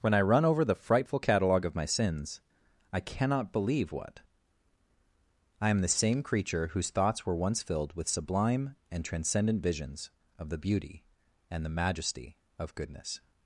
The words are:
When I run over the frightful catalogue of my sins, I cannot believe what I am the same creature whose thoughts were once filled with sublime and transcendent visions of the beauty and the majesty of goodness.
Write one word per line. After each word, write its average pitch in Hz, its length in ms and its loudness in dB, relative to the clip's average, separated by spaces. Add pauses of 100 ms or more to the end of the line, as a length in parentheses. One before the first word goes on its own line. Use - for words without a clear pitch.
When 107 140 4
I 101 60 6
run 117 240 6
over 160 200 4
the 101 100 2
frightful 135 440 0
catalogue 95 440 4
of 85 120 -2
my 78 100 0
sins, 80 560 -2 (500)
I 95 80 -2
cannot 135 540 -2
believe 110 380 0
what - 300 -10 (1400)
I 107 80 2
am 104 100 4
the 90 80 2
same 117 360 0
creature 90 440 0
whose 87 220 -2
thoughts 101 340 0
were 92 120 0
once 92 260 0
filled 76 340 -4
with 82 140 -4
sublime 113 680 0 (140)
and 85 160 -6
transcendent 104 560 0
visions 73 480 -4 (300)
of 80 100 -8
the 80 80 -4
beauty 95 460 -2 (480)
and 82 120 -2
the 80 60 -2
majesty 80 680 -4 (220)
of 80 160 -8
goodness. - 480 -10 (240)